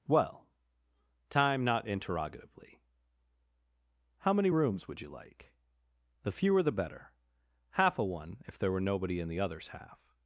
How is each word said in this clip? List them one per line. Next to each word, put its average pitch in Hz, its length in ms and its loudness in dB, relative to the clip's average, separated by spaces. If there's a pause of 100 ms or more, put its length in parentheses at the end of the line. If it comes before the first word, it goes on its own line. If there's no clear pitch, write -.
"Well!" 139 400 2 (800)
time 139 340 2
not 117 240 0
interrogatively. - 920 -6 (1400)
"How 196 160 2
many 202 160 4
rooms 147 400 2
would 71 140 -12
you 76 80 -12
like?" - 460 -18 (680)
"The 101 80 -2
fewer 190 320 2
the 151 80 4
better. 85 420 -6 (580)
Half 190 280 2
a 110 60 0
one, 87 400 -8
if - 120 -18
there 95 140 0
were 92 100 0
nobody 92 380 0
in 82 100 -4
the 82 100 -4
others 82 300 -4
half." - 440 -18 (120)